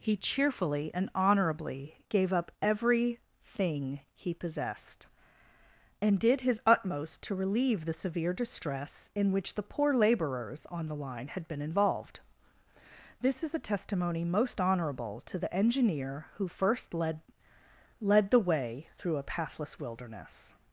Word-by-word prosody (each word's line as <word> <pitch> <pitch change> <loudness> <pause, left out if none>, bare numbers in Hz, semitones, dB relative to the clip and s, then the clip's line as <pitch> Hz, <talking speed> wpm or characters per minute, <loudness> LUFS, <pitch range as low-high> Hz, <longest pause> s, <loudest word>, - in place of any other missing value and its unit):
He 215 -2 +1
cheerfully 180 - +1
and 185 +2 -1
honorably 165 -7 +1
gave 190 -3 +2
up 175 -1 0
every 235 +3 +3 0.3
thing 145 -8 -2 0.2
he 175 - -4
possessed, 170 -1 -6 0.9
and 205 -2 +4
did 250 +4 +5
his 250 -3 +1
utmost 180 -9 +3
to 200 - -2
relieve 200 0 +1
the 165 - -1
severe 170 +1 -2
distress 150 - -4
in 200 -1 +2
which 195 -1 +1
the 210 - -3
poor 290 +7 +1
laborers 155 - +2
on 170 -2 -4
the 155 - -5
line 130 -4 -7
had 165 +1 -8
been 150 -3 -5
involved." 185 +7 0 1.0
This 260 +3 +1
is 320 -1 -3
a 325 - 0
testimony 180 - -2
most 200 +6 +1
honorable 145 - 0
to - - -5
the - - -4
engineer 180 - +1
who 195 -2 -1
first 195 +6 0
led 160 -2 -1 0.8
led 205 -2 +5
the 245 - +9
way 150 - -1
through 170 -5 -1
a 140 - -5
pathless 155 -3 -5
wilderness. 115 -1 -10
180 Hz, 140 wpm, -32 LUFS, 155-210 Hz, 1.0 s, the